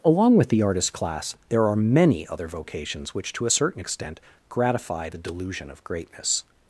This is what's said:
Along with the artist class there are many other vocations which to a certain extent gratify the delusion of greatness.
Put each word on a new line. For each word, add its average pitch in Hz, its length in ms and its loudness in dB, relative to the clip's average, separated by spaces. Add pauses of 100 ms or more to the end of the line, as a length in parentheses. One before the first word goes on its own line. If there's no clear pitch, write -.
Along 202 320 6
with 165 140 6
the 107 140 4
artist 95 300 0
class 80 420 -6 (140)
there 113 180 2
are 104 80 2
many 110 520 4
other 82 200 -8
vocations 78 640 -10
which - 200 -8
to - 120 -4
a 117 80 0
certain 135 300 0
extent - 400 -10 (280)
gratify 117 640 -2
the 82 100 -12
delusion 87 520 -8
of - 160 -18
greatness. - 580 -6 (260)